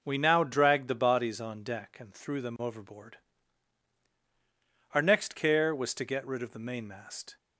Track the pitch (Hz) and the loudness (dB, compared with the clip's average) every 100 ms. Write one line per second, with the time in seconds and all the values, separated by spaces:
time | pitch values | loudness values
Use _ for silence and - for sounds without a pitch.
0 | - 139 151 170 147 123 143 143 127 120 | -4 0 4 4 4 6 6 6 0 2
1 | 123 123 117 110 113 107 104 113 101 - | 4 4 0 -4 -8 -8 -6 -8 -8 -18
2 | 113 - - 143 123 117 120 110 95 104 | -20 -14 -8 -6 -6 -6 -6 -8 -16 -18
3 | 113 - _ _ _ _ _ _ _ _ | -18 -20 _ _ _ _ _ _ _ _
4 | _ _ _ _ _ _ _ _ _ 147 | _ _ _ _ _ _ _ _ _ 2
5 | 165 208 - - 156 151 160 147 120 - | 4 4 2 -2 2 4 2 0 -4 -4
6 | 127 131 135 131 123 113 117 123 107 98 | -4 -4 -4 -6 -6 -8 -8 -8 -8 -14
7 | 107 - - - _ | -16 -16 -16 -20 _